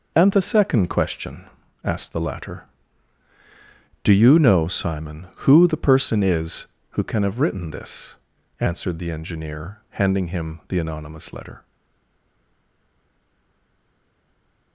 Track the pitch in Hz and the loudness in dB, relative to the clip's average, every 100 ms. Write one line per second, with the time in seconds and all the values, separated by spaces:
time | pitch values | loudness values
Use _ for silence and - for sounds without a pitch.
0 | _ 156 196 196 - 220 196 120 87 - | _ 2 4 2 2 2 2 2 2 0
1 | 78 - - 73 90 _ _ _ - 95 | -2 -4 -10 -12 -18 _ _ _ -4 -4
2 | - 85 80 85 - 87 - _ _ _ | -4 -4 -4 -6 -10 -14 -16 _ _ _
3 | _ _ _ _ _ - - _ _ _ | _ _ _ _ _ -20 -20 _ _ _
4 | - 101 117 160 143 90 80 - 85 78 | 4 6 6 6 6 4 2 -4 -4 -6
5 | 78 78 90 - - 151 175 151 - 135 | -8 -12 -16 -4 4 6 6 2 2 2
6 | - 110 95 82 82 - - _ _ - | 2 0 2 0 -2 -6 -8 _ _ -6
7 | 95 110 101 110 151 87 82 65 - - | -2 -2 -2 0 -2 -2 -8 -8 -10 -12
8 | - - _ _ _ _ 92 87 92 82 | -12 -18 _ _ _ _ -4 -2 -6 -4
9 | 85 80 82 80 78 76 85 104 _ - | -6 -6 -8 -8 -8 -8 -10 -14 _ -2
10 | 98 95 87 87 80 78 _ 90 80 78 | 0 2 -2 -4 -6 -8 _ -4 -2 -6
11 | 76 78 - - 78 82 _ _ _ _ | -10 -12 -12 -12 -14 -18 _ _ _ _
12 | _ _ _ _ _ _ _ _ _ _ | _ _ _ _ _ _ _ _ _ _
13 | _ _ _ _ _ _ _ _ _ _ | _ _ _ _ _ _ _ _ _ _
14 | _ _ _ _ _ _ _ | _ _ _ _ _ _ _